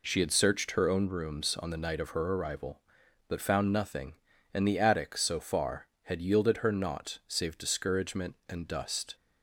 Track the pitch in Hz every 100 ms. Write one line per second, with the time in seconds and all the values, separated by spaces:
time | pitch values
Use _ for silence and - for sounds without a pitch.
0 | - 95 85 - 107 104 - - 90 95
1 | 98 92 78 76 - - 85 80 82 78
2 | 78 82 82 95 78 73 65 - _ _
3 | _ _ _ 85 - 101 101 104 101 67
4 | 69 - _ _ _ 95 101 92 110 90
5 | 71 - - 82 - 90 67 64 - _
6 | - 87 90 104 107 110 113 101 92 -
7 | - - _ - 85 - - - 98 95
8 | 90 95 90 - - 87 82 80 - -
9 | - - _ _